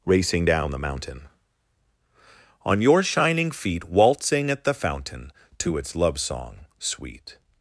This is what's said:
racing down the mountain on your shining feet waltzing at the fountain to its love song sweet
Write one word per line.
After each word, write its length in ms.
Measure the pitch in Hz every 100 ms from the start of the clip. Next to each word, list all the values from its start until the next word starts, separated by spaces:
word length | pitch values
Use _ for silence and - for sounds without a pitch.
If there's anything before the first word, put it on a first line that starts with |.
racing 440 | - 92 87 87
down 260 | 85 80 73
the 100 | 67
mountain 500 | 71 69 - 67 71 _ _ _ _ _ _ _ _ _ _ - _ _ -
on 160 | 101
your 200 | 120 175
shining 480 | 190 - 160 165 165
feet 340 | - 101 85
waltzing 640 | - 90 110 139 - 147 143
at 140 | 139
the 100 | -
fountain 580 | 139 80 69 65 62 64 _ _ _
to 200 | 87 78
its 160 | -
love 260 | 82 85 71
song 460 | - 64 58 50 - _
sweet 600 | - - 65 - - - _ _